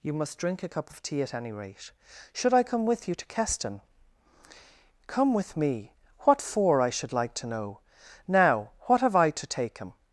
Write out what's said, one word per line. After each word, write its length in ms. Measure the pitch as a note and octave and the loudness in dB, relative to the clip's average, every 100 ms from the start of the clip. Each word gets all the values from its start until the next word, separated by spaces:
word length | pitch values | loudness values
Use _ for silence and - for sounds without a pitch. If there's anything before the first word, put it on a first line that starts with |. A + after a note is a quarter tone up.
You 120 | D3+ | -6
must 240 | D3+ D3 - | -6 -6 -4
drink 260 | F3 F#3 | -6 -6
a 60 | E3+ | -8
cup 220 | E3 - | -8 -10
of 140 | - | -14
tea 180 | - C#3+ | -8 -6
at 140 | C3 | -4
any 160 | A#2+ A#2 | -6 -8
rate. 400 | G#2 G2 G2 - _ _ - - | -10 -12 -14 -20 _ _ -20 -14
Should 200 | - B3 | -2 2
I 100 | B3 | 2
come 220 | B3 A#3 | 2 -2
with 240 | A3 A#3 - | 0 -2 -4
you 60 | |
to 100 | F3 | -8
Keston?" 560 | - - - - A2 G2 _ _ _ _ _ _ - - - _ _ _ - | -6 -6 -4 -4 -6 -10 _ _ _ _ _ _ -20 -20 -20 _ _ _ -8
"Come 260 | - C4+ | 0 2
with 240 | A3 - D#3+ | 2 -2 -2
me? 360 | D3 A#2 G2+ _ _ _ | -2 -2 -8 _ _ _
What 220 | - C#4 | 4 4
for, 400 | - A3 F#3+ C#3 | 0 2 4 4
I 80 | B2+ | 4
should 240 | - - | 0 -4
like 200 | B2 A#2+ | -2 -2
to 120 | - A#2+ | -6 -6
know? 320 | A2+ G2+ G2+ _ _ - - - | -6 -6 -12 _ _ -20 -18 0
Now, 440 | F#3+ F3 A2+ G#2+ _ - | 6 6 4 -2 _ 0
what 140 | B3 | 2
have 140 | B3 | 4
I 160 | F#3 D#3+ | 4 2
to 160 | - C#3 | 0 -8
take 320 | - A#2+ - | -6 -6 -6
him? 140 | F#2 - _ | -14 -14 _